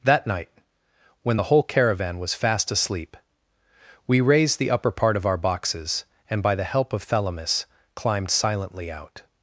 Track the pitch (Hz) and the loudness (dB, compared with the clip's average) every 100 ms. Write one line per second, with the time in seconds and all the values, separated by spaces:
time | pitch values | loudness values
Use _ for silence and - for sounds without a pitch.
0 | 123 147 117 92 80 _ _ _ _ _ | 4 2 2 -6 -6 _ _ _ _ _
1 | _ _ 120 110 101 151 - - 120 92 | _ _ -2 0 4 4 4 2 2 2
2 | 90 87 90 - 117 110 - 104 - 92 | -4 -4 -6 -2 0 0 -2 -2 -2 -4
3 | 78 - _ _ _ _ _ _ - - | -6 -18 _ _ _ _ _ _ -20 -14
4 | - 127 127 151 156 - 127 123 117 - | 2 4 6 4 4 0 0 0 0 2
5 | 113 101 98 90 92 90 - 82 80 - | 2 2 0 0 -2 -2 -6 -8 -6 -8
6 | - _ _ 107 101 98 95 135 131 104 | -10 _ _ -2 0 0 0 -2 -2 -4
7 | - 110 98 85 82 - - _ _ - | -2 -2 -2 -6 -6 -6 -6 _ _ -6
8 | 120 101 92 - 107 104 95 92 82 78 | -2 -2 -2 -2 0 -2 -6 -10 -10 -10
9 | 76 - _ _ | -14 -20 _ _